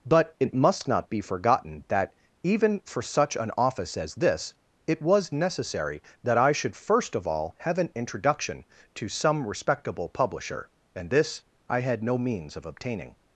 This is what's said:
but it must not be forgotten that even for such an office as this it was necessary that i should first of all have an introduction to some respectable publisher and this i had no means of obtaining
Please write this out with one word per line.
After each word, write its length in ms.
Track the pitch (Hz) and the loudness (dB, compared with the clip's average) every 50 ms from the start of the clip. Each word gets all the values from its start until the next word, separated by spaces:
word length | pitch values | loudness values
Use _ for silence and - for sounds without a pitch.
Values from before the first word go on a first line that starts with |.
| _ | _
but 300 | 123 156 165 160 - _ _ | 6 6 6 6 4 _ _
it 140 | 135 110 - | 0 2 4
must 340 | 131 135 170 196 - - | 6 6 6 4 4 0
not 220 | 139 117 92 82 _ | 2 0 0 0 _
be 120 | - 104 | -6 -6
forgotten 640 | - - 98 90 95 113 123 - - 82 78 78 - - | -4 -4 -6 0 4 4 4 4 2 -10 -12 -12 -6 0
that 260 | 107 98 92 - _ _ _ _ _ _ - | 0 0 0 0 _ _ _ _ _ _ 0
even 380 | 175 214 220 220 214 208 196 _ | 0 2 2 2 2 0 -2 _
for 160 | - - 131 | -8 -8 -6
such 340 | 117 - - 156 147 147 - | -6 0 2 2 2 2 0
an 160 | - 113 107 - | -4 -4 -2 0
office 400 | - 120 131 - - 90 - - | 2 2 2 0 -2 -8 -6 -6
as 180 | 98 80 80 - | -6 -6 -8 -4
this 380 | - 160 143 82 80 - - _ _ _ _ _ _ _ | 0 0 2 2 0 -6 -12 _ _ _ _ _ _ _
it 140 | - 160 - | -4 -4 -2
was 300 | 151 165 196 208 180 - | 2 4 4 4 2 0
necessary 720 | 147 143 170 185 - - 123 - - 90 78 73 76 - _ - - _ - | -2 -2 -2 -2 -2 -4 -6 -4 -4 -4 -4 -4 -6 -8 _ -20 -20 _ 0
that 140 | 120 117 | 2 4
i 140 | 117 127 143 | 6 6 4
should 240 | 151 - - 117 98 | 4 2 -2 -4 -6
first 380 | - - - 208 247 - - - | -6 0 2 2 2 2 -2 -6
of 120 | 113 90 | -4 -2
all 280 | 87 78 78 78 85 - _ | -2 -2 -2 -2 -6 -8 _
have 180 | - 160 175 | -4 -4 -2
an 140 | 185 175 - _ | -2 -4 -4 _
introduction 720 | 117 120 - - 107 - 139 151 - - - 80 67 - _ _ - - _ _ | -8 -8 -6 -8 0 0 0 0 0 -4 -8 -8 -12 -14 _ _ -20 -20 _ _
to 120 | - - | -10 -8
some 380 | 101 - - - 156 151 151 135 | -8 -6 0 2 2 2 2 -2
respectable 640 | 104 101 - - - 143 - _ 120 90 85 87 82 | -4 -6 -2 0 0 0 0 _ -8 -4 -4 -6 -6
publisher 600 | _ - 135 98 82 73 - - 78 - - _ _ _ _ _ _ | _ 0 0 0 0 -8 -8 -8 -10 -10 -10 _ _ _ _ _ _
and 140 | 92 87 82 | -12 -4 2
this 340 | 120 147 156 - - - _ _ _ _ _ - | 2 2 2 2 -4 -14 _ _ _ _ _ -2
i 120 | 123 123 | -2 -2
had 220 | 123 131 120 107 110 | 0 -2 -2 -2 0
no 140 | 120 123 | -2 0
means 400 | 123 123 127 117 92 78 73 - | 0 0 -2 -2 -4 -6 -10 -12
of 80 | 80 73 | -10 -10
obtaining 500 | 80 71 - - 127 117 92 69 62 - _ _ _ _ | -12 -14 -8 -8 -6 -6 -6 -8 -12 -18 _ _ _ _